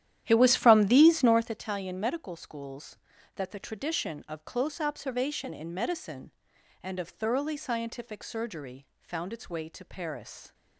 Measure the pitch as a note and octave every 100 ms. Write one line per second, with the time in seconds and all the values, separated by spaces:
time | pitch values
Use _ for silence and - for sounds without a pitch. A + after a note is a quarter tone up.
0 | _ _ - A3+ B3 - B3 A3 G3 B3+
1 | D#4+ D#4+ A#3+ A3+ A3+ A3 - G3+ F#3+ F#3
2 | G#3+ E4 G3 E3+ - D3 C#3 C3+ - -
3 | _ _ _ - F#3+ G3 - G#3 D4 D#4+
4 | F#3+ D3 - D#3 - A#3+ D4 - D4 D4
5 | C#4+ A#3+ C#4 C#4+ B3+ D#3+ E3 F3 B3+ F4
6 | - C3+ C#3 _ _ _ _ _ F#3 F#3
7 | E3 _ A3 B3+ D4 D4 - A#3 A#3 -
8 | A3+ G#3 - A3+ A3+ E3+ C3+ C3 _ _
9 | _ E3 F3+ A3+ - E3+ D#3+ - F3+ -
10 | E3 C3+ G#2+ - - _ _